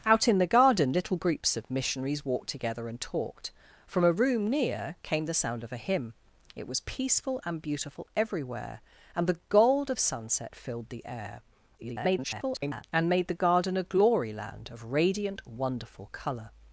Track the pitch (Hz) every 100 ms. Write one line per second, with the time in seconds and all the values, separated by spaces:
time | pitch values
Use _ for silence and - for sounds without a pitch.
0 | 220 220 - 196 180 233 269 202 131 160
1 | - 180 180 156 - 117 - 131 - 135
2 | 135 147 139 123 - 135 117 117 117 117
3 | - 170 113 - - - - - - 185
4 | 175 170 262 240 208 285 190 107 107 -
5 | - 156 156 160 123 117 113 120 - 190
6 | 117 - _ _ _ - - - - -
7 | 262 - - - 175 165 151 147 - -
8 | - - 226 185 127 117 113 110 _ -
9 | - 180 170 170 _ 202 233 277 277 254
10 | - 123 110 - 117 - - 117 113 123
11 | - 123 104 110 _ _ _ _ 120 120
12 | 156 190 - - 262 247 143 113 - 165
13 | 165 180 175 175 180 180 185 185 180 185
14 | 214 220 110 107 104 104 110 117 113 139
15 | 175 196 202 196 - 110 131 123 107 -
16 | 101 - 151 123 107 - -